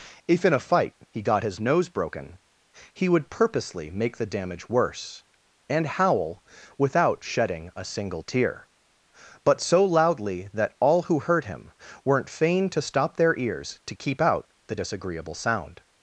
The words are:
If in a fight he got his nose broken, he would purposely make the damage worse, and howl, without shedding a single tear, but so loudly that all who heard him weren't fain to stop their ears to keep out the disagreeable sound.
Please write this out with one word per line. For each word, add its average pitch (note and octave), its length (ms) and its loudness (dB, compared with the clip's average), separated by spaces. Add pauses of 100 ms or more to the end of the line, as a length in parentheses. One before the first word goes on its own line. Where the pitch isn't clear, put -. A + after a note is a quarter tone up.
(260)
If - 180 4
in F#3 60 8
a C3+ 80 4
fight - 360 0 (160)
he A2+ 100 -6
got G#2 220 2
his G2+ 160 -6
nose D3 280 2
broken, D#2+ 520 -6 (520)
he - 160 -2
would E3+ 220 2
purposely F2 640 -2
make A2 260 -4
the A#2 80 -4
damage F#2 420 -8
worse, - 560 -2 (460)
and D#3 160 0
howl, A#2+ 580 0 (320)
without C#3 480 2
shedding F2 520 -2
a F#2+ 100 -10
single F2+ 380 -6
tear, - 440 -2 (760)
but C#3+ 180 4
so F#3 240 4
loudly C3 720 0
that G#2+ 240 0
all E3 240 4
who D#3+ 160 0
heard E3+ 260 0
him C#2 260 -12 (320)
weren't C3+ 260 2
fain F3+ 420 0
to D#3 100 -2
stop - 360 -2
their E3 200 4
ears F2+ 480 -6
to - 100 -10
keep C3+ 260 -6
out C3 280 2 (160)
the A2 100 -8
disagreeable F2 600 -8
sound. G#2 480 -4 (200)